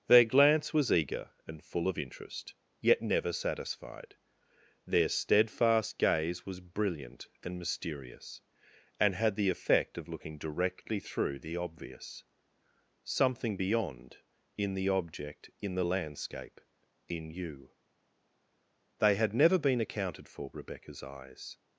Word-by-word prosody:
Their 120 -1 +10
glance 145 +7 +6
was 150 -4 +3
eager 80 -5 +1 0.2
and 80 -1 -10
full 85 0 -2
of 95 - 0
interest, - - -7 0.2
yet - - +4
never - - +1
satisfied; - - -5 0.7
their - - +4
steadfast 110 +1 +3
gaze 85 +3 +2
was 95 -2 -7
brilliant 90 - -4 0.2
and 90 0 -5
mysterious, 75 -7 -6 0.6
and 105 -2 +5
had 110 +1 +1
the 100 -2 +2
effect 90 - +2
of 80 - -9
looking 80 -2 -8
directly 90 +7 -2
through 70 - -2
the 80 +4 -7
obvious 85 -2 -7 0.8
something 125 -6 +1
beyond, 95 - -2 0.4
in 100 -2 -1
the 95 0 -2
object, 85 -6 -3
in 100 -3 -4
the 90 -1 +1
landscape, 85 -5 -4 0.5
in 80 -2 -5
you. 80 -6 -8 1.3
They 105 -2 +5
had 110 -1 +1
never 175 +8 +6
been 135 -5 +2
accounted 100 -6 -3
for, 70 -1 -9
Rebecca's - - -10
eyes. 65 -1 -11
90 Hz, 125 wpm, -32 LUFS, 80-110 Hz, 1.3 s, Their